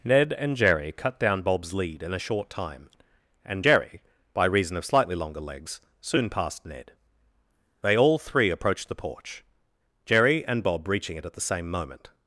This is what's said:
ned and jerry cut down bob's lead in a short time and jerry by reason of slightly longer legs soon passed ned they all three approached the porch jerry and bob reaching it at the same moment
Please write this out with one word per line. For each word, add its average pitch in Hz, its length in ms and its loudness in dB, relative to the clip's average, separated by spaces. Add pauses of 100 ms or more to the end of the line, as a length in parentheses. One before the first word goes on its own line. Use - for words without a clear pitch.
ned 139 300 4
and 143 220 -4
jerry 82 360 2
cut - 280 -6
down 98 220 0
bob's 90 320 -2
lead 85 280 -4
in 85 120 -6
a 92 60 -4
short 104 300 -6
time 76 400 -10 (560)
and 95 200 -6
jerry - 380 4 (320)
by 98 120 2
reason 92 320 2
of 82 80 -4
slightly 113 300 2
longer 78 260 -6
legs 73 400 -12 (200)
soon 120 300 0
passed 85 340 -6
ned 69 280 -16 (920)
they 104 140 4
all 151 220 6
three 117 320 2
approached 95 380 -2
the 95 60 -8
porch - 500 -12 (640)
jerry 127 400 4
and 117 160 0
bob 85 260 0
reaching 98 280 -2
it 80 100 -10
at 85 80 -10
the - 60 -16
same 87 300 -4
moment 80 400 -6 (160)